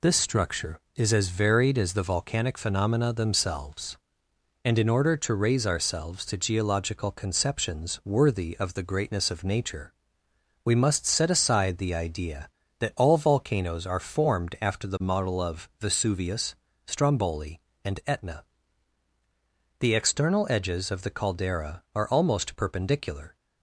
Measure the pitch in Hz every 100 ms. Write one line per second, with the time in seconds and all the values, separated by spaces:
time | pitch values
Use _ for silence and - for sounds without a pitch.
0 | 170 - - 110 82 - 78 78 _ -
1 | 107 107 95 87 107 113 135 127 92 98
2 | 90 90 - 113 120 - 110 98 104 117
3 | 120 113 110 101 95 73 71 - - -
4 | _ _ _ _ _ _ 120 113 110 120
5 | 151 156 - 104 107 131 107 85 - 85
6 | 80 90 - 95 - 110 107 98 95 104
7 | 101 - 98 - 139 - - 80 85 -
8 | - 104 147 98 82 85 95 98 90 95
9 | 101 101 - 87 95 110 120 78 78 _
10 | _ _ _ _ _ _ 117 120 139 147
11 | - - 165 180 - 110 95 90 92 85
12 | 82 82 85 73 - _ _ _ 117 -
13 | 131 160 151 143 - 101 90 85 90 92
14 | - - 151 98 87 - 104 - 98 95
15 | 92 95 92 90 87 82 - _ 104 -
16 | 113 95 87 107 - - _ _ - -
17 | 147 135 92 78 73 82 _ _ 101 98
18 | - 143 90 78 _ _ _ _ _ _
19 | _ _ _ _ _ _ _ _ 120 110
20 | - - 156 202 208 110 95 87 92 95
21 | - - 104 90 92 87 76 85 _ 104
22 | 107 135 180 107 - - 101 92 95 143
23 | - 71 78 _ _ _